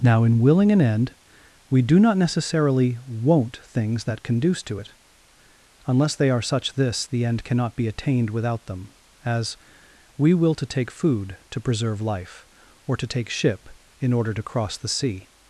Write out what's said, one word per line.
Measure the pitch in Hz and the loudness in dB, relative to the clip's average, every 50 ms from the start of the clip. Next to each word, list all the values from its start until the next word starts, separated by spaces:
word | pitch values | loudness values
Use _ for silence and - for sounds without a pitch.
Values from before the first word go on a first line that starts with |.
| 123 | 6
Now | 120 113 113 117 | 6 6 6 4
in | 113 117 113 | 4 4 6
willing | 117 135 156 190 202 208 | 6 6 6 6 6 4
an | 208 196 | 4 4
end | 143 113 107 107 123 127 - _ _ _ - - - - _ _ _ _ | 4 4 2 0 -2 -2 -4 _ _ _ -20 -20 -20 -20 _ _ _ _
we | 131 131 | 2 2
do | 123 117 156 185 | 4 6 6 6
not | 214 233 208 | 6 6 4
necessarily | 190 180 160 - 170 - - - 160 151 143 131 131 127 123 123 117 127 | 2 0 0 0 -4 -4 -2 0 0 2 2 2 2 2 0 -2 -6 -10
won't | 135 117 110 117 139 170 156 117 117 - - - - | -10 -8 -2 2 4 4 4 2 0 -6 -16 -20 -6
things | - 123 110 107 117 113 - | -4 -2 -2 -2 -2 -4 -4
that | - 113 - - | -6 -8 -8 -4
conduce | - 120 117 131 175 180 - - | -2 -2 0 0 0 -2 -2 -6
to | - 107 | -10 -10
it, | 95 101 - - _ _ _ _ _ _ _ _ _ _ _ _ _ _ _ _ _ - | -10 -10 -16 -20 _ _ _ _ _ _ _ _ _ _ _ _ _ _ _ _ _ -4
unless | - 127 127 147 151 - | 0 2 2 2 2 0
they | - 147 135 | 0 2 2
are | 127 117 | 2 0
such | 107 - 139 127 - - - | -2 -2 -4 -4 -4 -4 -2
this | 131 135 123 110 - - | -2 -2 0 -2 -4 -6
the | - - 120 117 | -4 -4 -2 -2
end | 117 117 110 - | -2 -2 -4 -2
cannot | - 120 123 123 117 - | -2 -2 -2 -2 -2 -4
be | - 120 | -4 -4
attained | 110 104 - - 147 135 123 117 107 | -4 -4 -4 -2 0 0 0 0 -2
without | 104 113 110 120 117 113 _ | -2 -4 -4 -4 -4 -6 _
them; | - 98 90 98 107 _ _ _ _ _ _ - | -12 -12 -12 -12 -16 _ _ _ _ _ _ -6
as, | 120 117 117 113 - - _ _ - - - - _ _ _ _ _ _ | -4 -4 -2 -4 -6 -10 _ _ -20 -20 -20 -20 _ _ _ _ _ _
we | - 139 156 185 | 0 2 2 4
will | 170 165 165 156 | 4 2 0 0
to | - 139 | -2 -6
take | - - 131 123 - | -6 -4 -4 -4 -6
food | - - - 165 127 104 98 95 92 - _ _ | -6 -2 -2 0 0 -2 -4 -8 -14 -16 _ _
to | - 123 | -12 -6
preserve | - 131 120 104 117 113 107 101 | -4 -4 -2 -2 -2 -4 -4 -4
life, | 110 110 104 92 90 - - - - _ _ _ _ _ _ _ _ | -4 -6 -6 -6 -8 -14 -18 -20 -20 _ _ _ _ _ _ _ _
or | - 127 | -8 -6
to | - - | -6 -6
take | 117 - 131 113 - | -6 -6 -6 -6 -6
ship | - - - 139 98 - _ - - - _ _ _ _ | -6 -2 0 -2 -2 -2 _ -20 -20 -20 _ _ _ _
in | 135 127 | -2 0
order | 123 120 113 113 104 | 0 0 0 -2 -4
to | 113 | -6
cross | 107 - - 123 107 101 - | -8 -6 -4 -4 -4 -4 -8
the | - - 110 | -10 -8 -6
sea. | - - - 127 95 92 - _ _ _ _ | -6 -4 -4 -4 -6 -6 -12 _ _ _ _